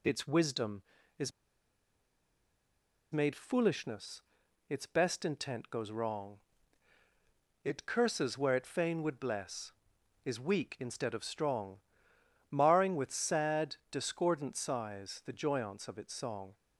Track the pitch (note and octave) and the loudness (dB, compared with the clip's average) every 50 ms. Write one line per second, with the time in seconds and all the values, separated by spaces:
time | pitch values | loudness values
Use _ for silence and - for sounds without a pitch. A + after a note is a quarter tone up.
0 | _ D3+ B2+ - - C#3 C#3 E3+ E3 D3 C3 - A#2 G#2+ G#2 G2+ _ _ _ _ | _ 0 0 0 -4 2 2 2 2 2 0 -2 -2 -2 -4 -8 _ _ _ _
1 | _ _ _ - D3 - _ _ _ _ _ _ _ _ _ _ _ _ _ _ | _ _ _ -6 -6 -6 _ _ _ _ _ _ _ _ _ _ _ _ _ _
2 | _ _ _ _ _ _ _ _ _ _ _ _ _ _ _ _ _ _ _ _ | _ _ _ _ _ _ _ _ _ _ _ _ _ _ _ _ _ _ _ _
3 | _ _ D#3 D3+ D3 D3 - - - - - B3 A#3 F#3+ D3 - - B2 A2 G2 | _ _ 0 2 2 2 2 -2 -6 0 2 6 6 6 4 2 -4 -6 -8 -8
4 | - - - - _ _ _ _ _ _ _ _ _ _ D3+ C3+ - - _ E3 | -10 -12 -14 -14 _ _ _ _ _ _ _ _ _ _ -6 -6 -6 2 _ 4
5 | F3 F3 - - - F3 C#3+ - - C#3 B2 A#2 - _ - A#2 A2 G2+ G#2+ A2+ | 4 4 2 -2 -2 -4 -4 -4 -4 -6 -6 -6 -6 _ -4 -4 -4 -4 -2 -2
6 | A2+ A2 G#2+ G#2 G2 G2+ G#2 G2 _ _ _ _ _ _ _ _ _ _ _ _ | -2 -2 -2 -4 -6 -10 -16 -20 _ _ _ _ _ _ _ _ _ _ _ _
7 | _ _ _ _ _ _ _ _ _ _ _ _ _ C#3 D3+ - _ - - A#3 | _ _ _ _ _ _ _ _ _ _ _ _ _ -4 -4 -4 _ -4 2 2
8 | A#3+ A3 - - D3+ A#2+ A2 B2+ C#3+ C3+ B2+ B2+ - - - F#3 E3+ E3 E3 E3 | 2 2 2 0 -2 -2 0 0 2 2 2 2 0 -2 -2 0 0 0 0 0
9 | D#3 D#3 C#3 B2 C#3 B2 A2 G2+ F#2+ - - - - - _ _ _ _ _ _ | -2 -2 -4 -2 -2 0 0 -2 -2 -6 -10 -12 -12 -14 _ _ _ _ _ _
10 | _ _ _ _ _ C3 A#2 A2 C3 D#3 G#3 F#3 C3+ - - - C3 A#2+ - - | _ _ _ _ _ -6 -6 -4 0 0 0 0 0 -4 -8 -8 -8 -8 -4 -4
11 | C3+ A#2+ G#2+ A2 - - - - D#3 D3 C3 A2+ G2+ G2 F#2+ G2 _ _ _ _ | -2 -2 -2 -4 -6 -8 -4 0 0 0 0 0 -2 -6 -10 -16 _ _ _ _
12 | _ _ _ _ _ _ _ _ _ _ D3 C#3+ C#3+ D#3 E3+ F#3 F#3+ F#3+ F#3 D3 | _ _ _ _ _ _ _ _ _ _ 2 6 8 8 8 8 6 4 2 0
13 | C3 - - - - - F#3 D#3 D3+ D3+ D#3 D#3 D#3+ C#3+ - - _ _ - C#3 | -2 -2 -4 -4 0 2 2 2 2 2 2 0 0 -2 -6 -16 _ _ -6 -4
14 | - - - - F3 F3 E3+ C#3+ D3 - - - - - C3+ A#2+ A2 G#2+ G2+ G2 | -4 -4 -2 2 2 2 2 2 -2 -6 -4 -6 -2 -2 -2 -2 -2 -4 -6 -8
15 | G2 F#2+ - - _ - A2 - - D3+ C#3+ C3+ A2+ G2+ G2+ G#2 - - G2 A2 | -8 -10 -12 -10 _ -12 -8 -2 0 0 2 2 0 -2 -6 -8 -10 -10 -8 -10
16 | F#2+ - - - - B2 G#2+ G2+ G2 F#2+ G2+ _ _ _ _ | -10 -10 -8 -6 -6 -6 -6 -6 -8 -12 -16 _ _ _ _